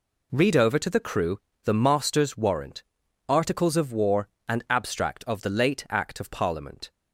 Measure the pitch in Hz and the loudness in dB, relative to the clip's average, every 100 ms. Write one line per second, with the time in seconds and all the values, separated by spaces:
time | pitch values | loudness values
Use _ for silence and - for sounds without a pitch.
0 | _ _ _ 127 202 156 113 147 - 226 | _ _ _ 2 4 6 4 2 0 -2
1 | - 104 85 101 _ _ - 107 131 143 | -2 -2 -2 -4 _ _ 0 2 4 2
2 | - 151 147 - 107 82 69 - _ _ | 0 0 0 0 0 0 -6 -16 _ _
3 | _ _ - 147 160 - 170 156 143 113 | _ _ 0 0 0 0 0 0 -2 0
4 | 104 101 104 _ - 117 - 123 - - | 2 2 -2 _ -4 -4 0 -2 -2 -4
5 | 85 - - 104 101 104 131 139 - 104 | -4 -4 -6 -4 -2 0 0 -2 -4 -4
6 | - - - - 95 80 69 - - _ | -4 -10 -12 -4 -4 -4 -10 -16 -20 _
7 | _ | _